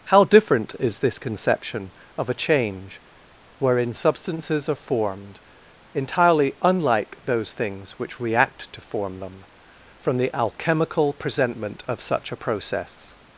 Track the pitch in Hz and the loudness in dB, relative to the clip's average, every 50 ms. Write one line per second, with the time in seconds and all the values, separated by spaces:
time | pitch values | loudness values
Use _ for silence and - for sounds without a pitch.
0 | - - 190 196 196 - 202 214 208 - 147 117 104 - - - 131 120 - - | 2 6 6 6 6 8 8 6 6 6 2 2 2 -4 -6 -2 0 0 0 2
1 | - 123 - - - 120 110 95 - - 117 - - - - 110 98 95 - - | 0 -2 -2 -2 -6 -6 -6 -2 2 2 2 2 -2 -8 -8 -8 -10 -10 -16 -20
2 | - - - - 131 107 123 - - - 160 139 120 104 95 95 95 95 - - | -20 -14 -8 -6 -4 -4 -4 -4 2 2 2 2 2 0 -4 -8 -12 -16 -18 -20
3 | - - - - - - - - - - - - 135 131 127 123 120 120 113 - | -20 -20 -20 -20 -20 -20 -20 -20 -20 -20 -8 -2 0 2 2 2 0 -2 -4 0
4 | - 160 147 - - - 160 160 156 - 160 151 139 - 147 - - - 139 117 | 0 0 0 0 -6 -6 -6 -6 -4 -2 -2 -2 0 -2 -4 -4 -2 -2 0 0
5 | 107 101 95 98 101 101 98 - - - - - - - - - - - - 147 | 0 -2 -4 -8 -14 -18 -18 -20 -20 -20 -20 -20 -20 -20 -20 -20 -20 -6 -6 -4
6 | 135 - - 185 175 175 165 151 143 139 - - - 180 185 185 156 131 117 107 | -4 -2 2 4 6 6 6 6 4 2 0 2 2 2 2 4 2 2 2 2
7 | - - - - - - 123 117 107 - - - 123 104 98 95 98 - - - | 0 -4 -12 -10 -4 -2 -2 0 -2 -4 -4 -4 -4 -4 -4 -10 -14 -16 -10 -10
8 | 123 - - - 120 113 110 117 135 - - - - - - - - - - 110 | -10 -10 -8 -6 -4 0 4 4 2 2 0 -16 -16 -16 -16 -20 -14 -8 -6 -4
9 | 101 95 92 95 95 95 95 95 95 - - - - - - - - - - - | -4 -6 -8 -10 -12 -12 -14 -18 -20 -20 -20 -20 -20 -20 -20 -20 -20 -20 -20 -4
10 | - 156 131 123 123 - - 139 117 104 - - - 170 160 156 160 - - 170 | -2 -2 0 0 0 -2 0 -2 -2 -2 -4 -4 -2 -2 0 0 0 -2 0 0
11 | 151 143 135 - - 139 - 151 131 120 117 113 107 104 104 - - - 120 - | 0 0 -2 -4 -6 -4 0 0 0 0 -2 -6 -8 -8 -8 -10 -8 -8 -8 -6
12 | - - 123 113 - - 120 - - 131 113 101 - - - 92 90 - - - | -4 -4 -4 -4 -4 -8 -12 -6 -4 -4 -4 -4 -4 -4 -4 -6 -6 -8 -14 -16
13 | - - - - - - _ | -16 -20 -20 -20 -20 -20 _